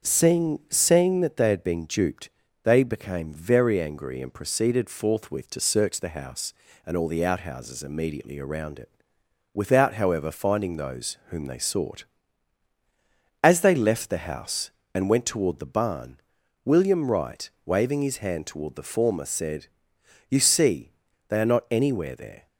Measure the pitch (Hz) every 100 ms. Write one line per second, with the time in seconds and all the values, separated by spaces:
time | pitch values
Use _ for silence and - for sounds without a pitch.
0 | - - 165 170 165 147 _ - - 175
1 | 180 185 170 - 113 98 92 85 80 -
2 | 87 - - _ _ _ 113 123 127 110
3 | - 90 80 76 87 123 120 98 78 73
4 | 67 64 64 - 73 - 113 123 117 -
5 | 107 110 - 69 - - - 107 104 -
6 | 87 80 67 - - _ _ - - 87
7 | 82 82 87 90 85 64 58 62 69 78
8 | 80 73 - 71 69 78 76 71 - _
9 | _ _ _ _ _ 101 104 131 139 104
10 | 95 82 76 - 98 104 98 82 69 64
11 | - - _ 85 69 64 - 101 65 -
12 | - _ _ _ _ _ _ _ _ _
13 | _ _ _ _ 156 175 196 160 107 113
14 | - 90 85 65 - - - _ _ 95
15 | 95 117 - 113 92 71 69 107 113 78
16 | 62 65 _ _ _ _ 123 160 190 180
17 | 135 98 64 - - _ - 92 123 143
18 | 139 127 101 82 76 76 76 69 69 -
19 | 117 90 69 - 78 76 - _ _ _
20 | _ _ _ 135 - - 147 76 - _
21 | _ _ _ 107 110 120 - 113 143 113
22 | 73 64 58 50 _